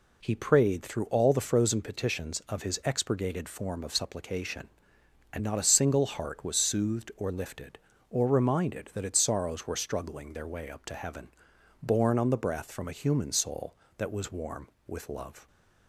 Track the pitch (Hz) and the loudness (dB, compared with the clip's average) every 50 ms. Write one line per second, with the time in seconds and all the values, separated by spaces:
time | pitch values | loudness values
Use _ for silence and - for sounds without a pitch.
0 | _ _ _ _ - - 113 - - - 156 143 123 101 92 87 - - - 120 | _ _ _ _ -2 -2 -2 -2 4 6 6 6 8 6 2 -2 -6 -6 -4 -4
1 | 101 - - 117 117 131 139 131 - - - 120 117 107 113 110 - - - - | -2 0 2 6 6 6 6 4 2 4 4 4 4 4 2 0 -2 -4 -8 -4
2 | - 117 - - 80 78 85 - - - 107 92 - 95 90 - - 143 135 - | -2 -2 -2 -2 -6 -8 -8 -8 -6 -6 -8 -6 -4 -4 -6 -2 -4 -2 -2 -2
3 | - - 113 92 98 92 85 90 82 - - - 101 95 87 85 82 76 - - | -2 -2 -2 -2 -2 -4 -4 -6 -8 -8 -8 -6 -6 -6 -4 -6 -8 -4 -4 -4
4 | 95 - - 87 - - 95 92 90 - - - - - _ _ _ _ _ _ | -4 -4 -10 -14 -8 -6 -6 -6 -4 -6 -8 -10 -12 -16 _ _ _ _ _ _
5 | _ _ _ _ _ _ - - 107 110 107 104 95 - - - 135 139 139 139 | _ _ _ _ _ _ -8 -4 -2 -2 -2 2 4 6 6 8 8 6 6 4
6 | 139 - - - 78 73 73 - - 90 78 - - - - 104 104 107 113 113 | 2 2 -2 -6 -6 -6 -8 -6 -6 -2 0 0 0 2 2 2 2 2 0 -4
7 | 110 - - - 104 95 90 92 90 - - - 69 67 - - _ _ _ _ | -6 -10 -10 -6 -4 -4 -2 -4 -6 -6 -8 -14 -16 -16 -18 -20 _ _ _ _
8 | _ _ - 123 120 127 139 131 123 123 131 165 180 143 - - - - - 104 | _ _ 2 2 4 6 6 6 6 4 4 2 0 -2 -4 -6 -12 -10 -8 -6
9 | 92 92 - - - - 113 98 87 85 82 80 - - 82 - - - - 90 | -6 0 2 2 4 4 2 2 2 -2 -4 -6 -6 -6 -4 -4 -4 -2 -2 -4
10 | 85 82 76 73 73 76 78 78 78 82 85 85 80 69 69 71 _ - 80 - | -4 -6 -10 -10 -12 -10 -10 -10 -8 -8 -8 -8 -8 -8 -12 -12 _ -12 -12 -8
11 | - 87 76 73 62 - _ _ _ _ _ _ _ _ _ _ - 117 110 113 | -10 -10 -10 -10 -16 -16 _ _ _ _ _ _ _ _ _ _ 0 2 4 6
12 | 117 117 117 120 117 127 131 113 101 92 80 78 71 - - - 85 90 90 - | 6 6 4 4 4 2 2 2 0 -2 -2 -4 -8 -10 -8 -8 -8 -8 -8 -2
13 | - 143 147 143 85 69 - - - - - - - - _ _ _ _ _ - | 0 0 2 2 0 0 -2 -2 -2 -2 -6 -8 -10 -10 _ _ _ _ _ -6
14 | 107 87 101 101 95 - - 90 80 78 80 73 71 - _ _ _ - 85 82 | -6 -4 -2 -4 -4 -4 -6 -6 -6 -6 -6 -8 -10 -14 _ _ _ -10 -10 -10
15 | - - 73 65 64 65 - - - _ _ _ _ _ _ _ _ | -8 -8 -8 -8 -10 -12 -14 -20 -20 _ _ _ _ _ _ _ _